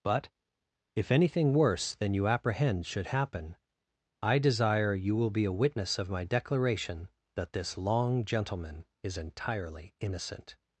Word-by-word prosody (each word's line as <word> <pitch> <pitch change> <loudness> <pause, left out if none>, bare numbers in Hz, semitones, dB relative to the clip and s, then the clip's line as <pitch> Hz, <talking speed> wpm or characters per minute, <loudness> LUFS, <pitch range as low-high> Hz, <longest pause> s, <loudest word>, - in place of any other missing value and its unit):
But, - - 0 0.7
if - - -2
anything 160 0 +5
worse 150 -2 +3
than 105 -1 -1
you 100 +1 +1
apprehend 120 -4 +1
should 100 +1 -4
happen, 130 - -3 0.7
I 120 +7 +4
desire 110 -7 +3
you 100 +2 0
will 115 0 +2
be 110 0 +1
a 100 - 0
witness 110 -2 0
of 100 -2 -4
my 90 -2 -3
declaration 115 -5 -1 0.3
that - - -6
this - - -4
long 120 +5 +1
gentleman 95 -7 -4 0.2
is 95 -2 -5
entirely 85 0 -7
innocent. 95 -5 -7
105 Hz, 145 wpm, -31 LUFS, 95-125 Hz, 0.7 s, anything